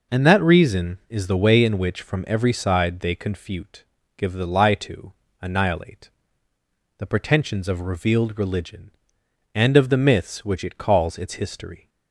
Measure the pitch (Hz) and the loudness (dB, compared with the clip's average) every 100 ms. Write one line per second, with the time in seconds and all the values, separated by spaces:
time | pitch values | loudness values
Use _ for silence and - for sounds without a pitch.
0 | _ 127 139 202 165 175 151 95 87 90 | _ 2 4 6 6 6 6 0 -4 -10
1 | _ 113 92 95 104 113 117 101 92 - | _ -8 -2 2 6 6 4 0 -2 -6
2 | - 95 - 110 120 113 101 90 87 90 | -10 -8 -4 0 0 0 0 0 0 -2
3 | 87 87 110 101 - 92 - - _ _ | -6 -4 -6 -8 -8 -10 -10 -20 _ _
4 | _ _ - 92 87 92 107 101 - 82 | _ _ -6 -4 -2 2 2 2 -6 -16
5 | 95 _ _ _ 92 95 95 82 - - | -18 _ _ _ -6 -2 -2 -4 -10 -20
6 | - _ _ _ _ _ _ _ _ _ | -20 _ _ _ _ _ _ _ _ _
7 | 110 107 - 151 - 101 92 90 90 87 | -4 -4 0 0 0 -6 -4 -6 -6 -4
8 | 110 117 117 107 98 92 80 78 76 _ | 0 0 0 -4 -4 -4 -8 -18 -20 _
9 | _ _ _ _ _ 104 120 143 127 131 | _ _ _ _ _ 0 4 4 4 2
10 | 139 107 - - 101 92 90 - - 98 | 4 2 0 -12 -6 -6 -6 -8 0 2
11 | 82 - 87 - 104 - 90 90 _ _ | 2 -6 -12 -8 -10 -10 -16 -16 _ _
12 | _ | _